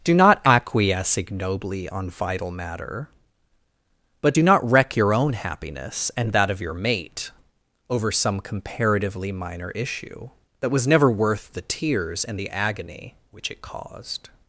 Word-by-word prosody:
Do 170 - +4
not 190 +3 +8
acquiesce 105 -7 +4
ignobly 95 -1 -5
on 95 -1 -7
vital 90 +1 -5
matter. 85 -1 -9 1.1
But 145 -1 +3
do 160 - +4
not 185 -9 +6
wreck 130 +1 +5
your 105 -2 +3
own 135 +5 +2
happiness 105 - -5
and 120 -3 -2
that 100 -1 +3
of 95 - -5
your - - -6
mate 95 -2 -3 0.6
over 110 -3 -1
some 100 +2 +1
comparatively 100 -1 -2
minor 90 -1 -9
issue - - -7 0.3
that - - -2
was 135 -2 +1
never 145 -3 +7
worth 110 -1 -1
the 90 - -8
tears 150 - -2
and 105 -4 -8
the 100 0 -6
agony 105 +1 -5 0.2
which - - -7
it - - -14
caused. - - -11
105 Hz, 150 wpm, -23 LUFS, 95-125 Hz, 1.1 s, not